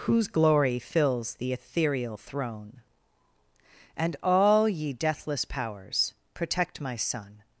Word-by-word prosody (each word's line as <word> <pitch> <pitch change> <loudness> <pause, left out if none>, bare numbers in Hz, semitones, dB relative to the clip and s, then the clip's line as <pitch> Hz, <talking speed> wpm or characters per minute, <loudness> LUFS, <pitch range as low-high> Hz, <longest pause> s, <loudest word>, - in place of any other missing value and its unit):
whose 230 -2 +3
glory 150 -7 +4
fills 125 -4 0
the 125 +1 -3
ethereal 130 -5 -2
throne, 120 -2 -8 1.1
And 165 -1 -1
all 205 +4 +6
ye 155 -8 -2
deathless 150 +1 -2
powers! 105 -5 -2 0.2
protect 175 0 -2
my 130 -3 -5
son! 105 -2 -4
140 Hz, 110 wpm, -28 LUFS, 120-165 Hz, 1.1 s, all